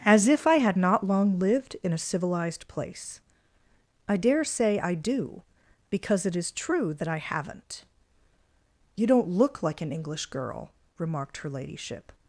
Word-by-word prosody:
"As 210 0 +8
if 300 +3 +5
I 320 - +8
had 210 -11 +4
not 185 +2 +4
long 195 -1 +3
lived 225 +9 +1
in 180 - 0
a 165 - -1
civilized 175 -1 -3
place. - - -9 0.9
I 205 - +2
dare 270 - +3
say 215 -8 +2
I 175 0 -1
do, 230 +11 -4 0.5
because 200 -1 0
it 180 -2 -1
is 175 - -3
true 330 - -1
that 165 +2 -6
I 160 -1 -2
haven't." 155 - -7 1.1
"You 225 +3 +1
don't 245 -4 +5
look 250 +11 +2
like 160 0 -3
an 150 -4 -5
English 155 0 -6
girl," 130 -1 -8 0.3
remarked 150 -5 -5
her 150 - -8
ladyship. 135 -1 -10
190 Hz, 160 wpm, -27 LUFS, 165-225 Hz, 1.1 s, As